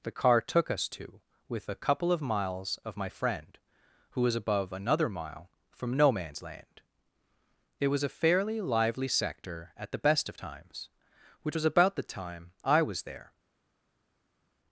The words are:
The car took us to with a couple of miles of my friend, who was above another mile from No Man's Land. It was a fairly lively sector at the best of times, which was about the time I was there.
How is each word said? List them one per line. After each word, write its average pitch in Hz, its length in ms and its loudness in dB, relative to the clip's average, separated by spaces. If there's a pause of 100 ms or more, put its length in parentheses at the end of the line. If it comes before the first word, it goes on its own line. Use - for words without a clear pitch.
The 123 80 -6
car 120 300 4
took - 300 0
us 98 180 -2
to - 320 -14 (260)
with 113 220 -6
a 101 60 -4
couple 170 360 0
of 165 100 0
miles 95 640 -2
of 107 120 -8
my 98 120 -4
friend, 95 480 -4 (540)
who 123 100 -2
was 123 140 2
above 101 380 0
another 120 360 0
mile 80 400 -8 (200)
from 123 260 -4
No 143 160 6
Man's 85 300 -6
Land. - 400 -14 (1000)
It 139 80 2
was 139 160 0
a 139 60 -2
fairly 196 520 2
lively 120 460 2
sector 85 680 -4
at - 160 -10
the 123 60 -4
best 151 320 2
of - 80 -14
times, - 540 -14 (540)
which 151 140 -4
was 156 100 -2
about 175 300 4
the 135 80 -4
time 87 500 -10 (120)
I 156 180 4
was 104 200 -4
there. - 300 -12 (1400)